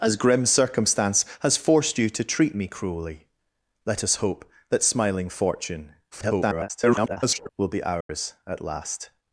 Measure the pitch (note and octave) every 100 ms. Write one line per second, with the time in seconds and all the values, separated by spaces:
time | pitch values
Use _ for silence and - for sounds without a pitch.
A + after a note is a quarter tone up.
0 | A2+ G#2+ B2 B2+ B2 - C3 - A2 -
1 | G2+ G2+ - - C#3+ - - D#3 D3 -
2 | A2 - A2+ - D#3 G2+ F#2 - G2 E2+
3 | E2 D#2 _ _ _ _ _ _ - G#2+
4 | G2+ - G2+ F2+ - - _ B2 - A#2+
5 | G#2+ F#2+ F2+ - F#2+ - - E2 D2+ -
6 | _ - G#2+ G2+ G#2 E2+ G2 - A#2+ A2+
7 | A2 F#2 B2 - - - F#2+ G2 - F2
8 | - - - _ - - D#2+ D2+ - -
9 | - _ _